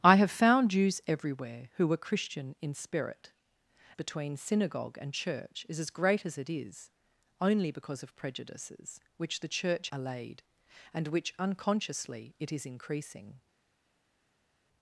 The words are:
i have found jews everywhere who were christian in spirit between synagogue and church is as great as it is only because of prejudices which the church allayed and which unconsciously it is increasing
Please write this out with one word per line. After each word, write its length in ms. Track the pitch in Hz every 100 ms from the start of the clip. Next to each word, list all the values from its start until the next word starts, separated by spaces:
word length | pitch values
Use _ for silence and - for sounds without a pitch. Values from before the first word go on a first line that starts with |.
i 120 | 180
have 160 | 196 202
found 400 | - 226 254 247
jews 280 | 190 196 185
everywhere 640 | - 156 151 135 123 117 120 -
who 100 | 165
were 100 | 160
christian 580 | - 202 - - 135 -
in 140 | 151
spirit 600 | 143 - 165 120 113 - _ _ _ _ _ -
between 460 | - 160 156 147 143
synagogue 600 | - 208 180 127 117 -
and 160 | 143
church 540 | - 180 131 - - -
is 100 | 160
as 120 | 160
great 340 | - 185 202
as 140 | 175 143
it 100 | 135
is 400 | 160 113 - - _ _ _ _ _
only 320 | 190 214 165
because 300 | 143 - 139
of 140 | 135
prejudices 840 | _ 139 127 - 135 - - - - _ -
which 240 | 165 -
the 80 | 165
church 400 | - 185 170 -
allayed 520 | 139 131 127 117 123 _ _ _ - -
and 160 | 160 156
which 240 | 165 - -
unconsciously 1000 | 190 190 - 208 - 139 - 117 113 _
it 140 | 151
is 120 | 151 135
increasing 760 | 123 - 147 143 - 101 131 _ _ _ _ _ _ _ _ _ _ _ _ _ _